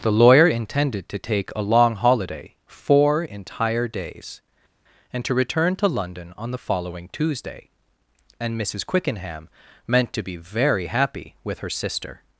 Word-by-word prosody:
The 110 - +1
lawyer 125 +9 +9
intended 115 - -1
to 100 - -5
take 105 -3 -3
a 105 - -2
long 115 +3 +5
holiday, 120 -3 0
four 145 +3 +3
entire 115 - -3
days, - - -9 0.7
and 125 -1 -4
to 130 - -1
return 160 +8 +1
to 200 +1 +2
London 90 - -6
on 115 +3 -8
the 125 - -4
following 90 -5 -5
Tuesday; 155 -3 -4 0.7
and 115 -1 -3
Missus 105 -2 -3
Quickenham 90 - -4 0.4
meant 125 0 +2
to 110 - -2
be 90 -3 -8
very 100 - 0
happy 135 +8 -2
with - - -5
her - - -7
sister. - - -5
115 Hz, 150 wpm, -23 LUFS, 100-135 Hz, 0.7 s, lawyer